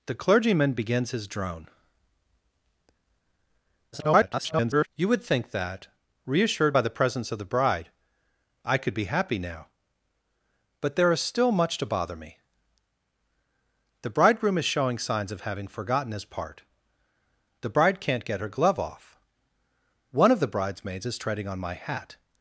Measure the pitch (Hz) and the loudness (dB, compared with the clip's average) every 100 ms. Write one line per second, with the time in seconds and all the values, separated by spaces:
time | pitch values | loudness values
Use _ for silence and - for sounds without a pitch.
0 | - 123 - 220 226 175 143 120 110 123 | -8 -4 4 4 6 4 2 0 -2 -2
1 | 120 120 101 104 92 82 80 _ _ _ | -2 -6 -6 -6 -6 -6 -14 _ _ _
2 | _ _ _ _ _ _ _ _ _ _ | _ _ _ _ _ _ _ _ _ _
3 | _ _ _ _ _ _ _ _ _ - | _ _ _ _ _ _ _ _ _ -4
4 | 151 170 - 135 - 160 117 147 151 - | 4 4 4 -4 0 0 2 2 0 -2
5 | 190 233 - 139 110 101 90 98 - _ | 0 0 2 0 0 -4 -4 -8 -16 _
6 | _ _ - 147 214 - 151 139 113 - | _ _ -2 0 2 2 4 4 2 0
7 | 131 127 110 107 98 123 131 87 87 _ | 0 0 -4 -6 -2 0 2 0 -6 _
8 | _ _ _ _ _ _ - 131 - 104 | _ _ _ _ _ _ -2 0 0 -4
9 | 98 147 196 104 87 82 78 _ _ _ | -2 -2 -2 -4 -4 -10 -16 _ _ _
10 | _ _ _ _ _ _ _ _ 147 143 | _ _ _ _ _ _ _ _ -4 2
11 | 175 165 - - 247 190 165 - 117 101 | 4 2 -2 0 2 4 0 -2 -2 -2
12 | 85 82 78 _ _ _ _ _ _ _ | -4 -8 -14 _ _ _ _ _ _ _
13 | _ _ _ _ _ _ _ _ _ _ | _ _ _ _ _ _ _ _ _ _
14 | 120 127 185 233 214 180 143 151 131 117 | -6 4 4 6 0 0 0 0 0 -2
15 | - 110 98 101 107 98 101 - 101 131 | -4 -4 -4 -6 -6 -8 -8 -10 -2 -2
16 | 110 104 - - 78 - _ _ _ _ | -2 -8 -8 -10 -10 -12 _ _ _ _
17 | _ _ _ _ _ _ 120 131 175 185 | _ _ _ _ _ _ -2 2 2 2
18 | - 123 - 101 104 131 170 180 78 - | -4 -4 -4 -6 -4 0 0 0 -6 -8
19 | - _ _ _ _ _ _ _ _ _ | -20 _ _ _ _ _ _ _ _ _
20 | _ 127 202 240 131 104 95 95 101 92 | _ 4 6 6 2 0 -4 -6 -8 -6
21 | 120 - - 107 98 95 90 87 - 131 | -6 -6 -4 -4 -4 -6 -6 -8 -8 -8
22 | - - _ _ | -10 -20 _ _